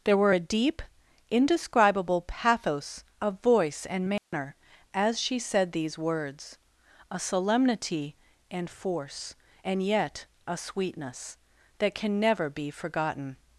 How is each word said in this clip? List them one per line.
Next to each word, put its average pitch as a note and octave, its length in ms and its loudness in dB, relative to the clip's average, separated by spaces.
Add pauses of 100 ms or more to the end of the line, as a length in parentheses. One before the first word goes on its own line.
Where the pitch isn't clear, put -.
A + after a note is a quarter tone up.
There G3+ 140 4
were G3+ 160 4
a F3+ 80 4
deep, A3 420 0 (480)
indescribable G#3 920 4
pathos F#3 800 -2 (180)
of G3+ 220 -4
voice G3+ 420 4
and F#3 240 -4
manner D#3+ 480 -6 (380)
as G#3+ 260 0
she B3+ 200 -2
said F#3+ 320 2
these D#3+ 260 -4
words, D#3 640 -4 (500)
a F#3 100 -6
solemnity G3 960 0 (360)
and F3 180 -6
force, - 680 -6 (280)
and F#3+ 180 -2
yet F#3+ 440 0 (220)
a F3 100 -4
sweetness, - 800 -8 (420)
that G3+ 160 0
can G#3 240 -2
never G#3 300 2
be D3 220 -6
forgotten. D3 680 -6 (220)